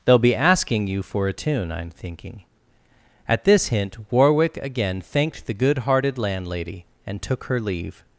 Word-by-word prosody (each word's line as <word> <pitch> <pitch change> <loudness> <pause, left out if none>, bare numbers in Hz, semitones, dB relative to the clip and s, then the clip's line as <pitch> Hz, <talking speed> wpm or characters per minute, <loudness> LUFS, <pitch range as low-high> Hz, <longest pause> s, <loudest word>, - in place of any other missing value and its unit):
They'll 125 -1 +8
be 120 0 +4
asking 155 - +3
you 95 0 -4
for 100 0 -3
a 95 - -2
tune, 115 - -3
I'm 85 0 -8
thinking." 90 +4 -13 0.8
At 115 - +1
this 205 0 +6
hint 105 0 -4
Warwick 150 +6 +4
again 105 -9 -4
thanked 145 - -2
the 115 - -4
good 130 +6 +1
hearted 135 +1 +1
landlady, 90 -4 -5 0.2
and 100 +1 -8
took 130 - -4
her 125 -1 -1
leave. 95 -6 -7
115 Hz, 170 wpm, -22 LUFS, 95-135 Hz, 0.8 s, They'll